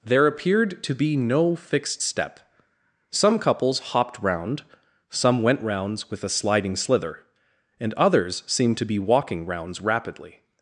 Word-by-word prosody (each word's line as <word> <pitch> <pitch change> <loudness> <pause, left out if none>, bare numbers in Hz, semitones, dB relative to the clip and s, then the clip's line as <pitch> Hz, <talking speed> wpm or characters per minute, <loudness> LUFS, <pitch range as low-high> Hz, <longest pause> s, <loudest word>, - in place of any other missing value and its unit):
There 125 +6 +5
appeared 180 +6 +1
to 140 - -2
be 150 +3 0
no 145 +7 +2
fixed 165 -4 -3
step; - - -2 0.7
some 210 +3 +4
couples 130 -9 +1
hopped 120 -1 -1
round, 100 - -2 0.5
some 125 -2 +3
went 125 +5 +3
rounds 105 -1 -4
with 105 - -9
a 100 - -4
sliding 100 0 +1
slither, 95 - -1 0.6
and 110 -2 -4
others 90 - +2
seemed 115 -3 +2
to 120 - -1
be 110 -2 -2
walking 100 -4 +1
rounds 90 0 -7
rapidly. 110 +3 -4
120 Hz, 145 wpm, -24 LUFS, 100-145 Hz, 0.7 s, There